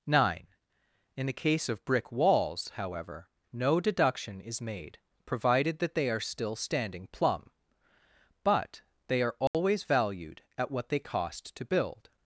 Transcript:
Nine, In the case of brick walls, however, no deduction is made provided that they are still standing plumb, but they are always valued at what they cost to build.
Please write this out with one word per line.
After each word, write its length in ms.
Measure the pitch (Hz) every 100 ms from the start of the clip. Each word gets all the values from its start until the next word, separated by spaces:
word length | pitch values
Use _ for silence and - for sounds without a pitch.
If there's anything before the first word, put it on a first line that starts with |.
| -
Nine, 400 | 147 107 82 - _ _ _ _ _ _
In 120 | - 135
the 140 | 127
case 280 | 156 156 -
of 160 | 110
brick 260 | - 127 -
walls, 580 | 120 170 135 82 90 -
however, 600 | - 98 87 82 80 87 _ _
no 260 | 120 127 165
deduction 640 | 214 196 143 - - 95
is 180 | 98 113
made 380 | 113 101 76 - _ _ -
provided 500 | 123 123 127 147 160
that 160 | 170
they 160 | - 131
are 100 | 113
still 360 | - - 110
standing 500 | 110 - 143 107 90 92
plumb, 420 | - 160 87 - _ _ _ _ _ _ _ _ _
but 380 | 196 170 - - _ _ -
they 140 | 127
are 140 | 120 -
always 460 | 131 160 190 208
valued 580 | - 135 107 95 80 - _ -
at 140 | 127
what 180 | 131 -
they 80 | 127
cost 560 | - 101 85 - -
to 120 | -
build. 440 | 123 185 98 - - _